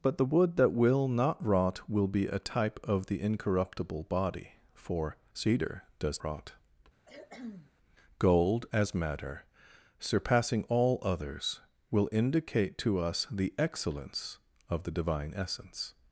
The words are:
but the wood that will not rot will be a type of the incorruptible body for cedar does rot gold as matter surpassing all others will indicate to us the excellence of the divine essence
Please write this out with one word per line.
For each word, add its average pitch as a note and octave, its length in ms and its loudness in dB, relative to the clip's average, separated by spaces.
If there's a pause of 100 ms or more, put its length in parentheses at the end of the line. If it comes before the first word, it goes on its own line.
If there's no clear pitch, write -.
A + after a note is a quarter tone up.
but C3+ 160 0
the C3+ 80 4
wood E3+ 320 4
that B2 160 6
will B2 340 4
not C3 380 0
rot F#2+ 440 2
will G2+ 180 2
be G2 180 2
a - 140 -4
type - 440 -2
of G2 220 0
the F#2+ 160 -2
incorruptible F#2 840 -2
body F2+ 480 -2 (200)
for D#2+ 420 -4 (200)
cedar - 480 -2 (160)
does D2+ 240 -4
rot D#2 300 -8 (1700)
gold F#2 540 4
as G#2 200 0
matter C#2 520 -6 (520)
surpassing A#2 680 0
all A#2+ 360 2
others D2+ 600 -4 (280)
will G2+ 220 2
indicate A#2+ 680 0
to G2 200 2
us E2+ 320 -2
the G2 260 0
excellence - 840 -4 (280)
of E2 160 -2
the E2 80 -4
divine D#2 420 -2
essence - 600 -8 (180)